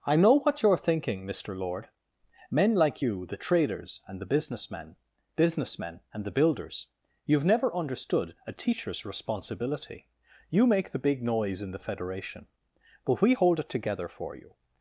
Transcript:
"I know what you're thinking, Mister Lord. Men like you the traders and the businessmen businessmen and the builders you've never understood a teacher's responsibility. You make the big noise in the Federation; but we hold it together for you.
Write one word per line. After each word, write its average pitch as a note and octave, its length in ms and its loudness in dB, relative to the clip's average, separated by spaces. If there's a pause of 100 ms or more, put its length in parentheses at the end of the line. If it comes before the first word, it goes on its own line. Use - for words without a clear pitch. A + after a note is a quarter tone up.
"I C#3+ 120 2
know G#3+ 240 8
what C#4+ 240 0
you're G3+ 180 6
thinking, B2 460 -2
Mister G2 280 -4
Lord. F#2 340 -4 (600)
Men F#3+ 240 4
like D#3 300 2
you G2+ 240 0
the G2 100 -6
traders G#2+ 720 0
and F#2+ 140 -8
the G2 40 -6
businessmen F#2+ 720 -4 (400)
businessmen B2 640 -2 (140)
and G#2+ 100 -6
the G2+ 80 -4
builders C3+ 560 0 (380)
you've D3 200 2
never A3+ 300 2
understood C3 600 -2 (120)
a A#2 60 -8
teacher's - 520 -4
responsibility. A2 1040 -6 (420)
You A3 180 6
make G3 240 2
the C3+ 140 -6
big C#3 160 2
noise G#2+ 400 0
in F#2+ 120 -6
the F#2+ 120 -10
Federation; F#2 600 -6 (580)
but B2+ 160 2
we A#3+ 120 6
hold F3 280 4
it - 120 -8
together G2+ 360 -2
for D#2 280 -10
you. - 200 -18 (260)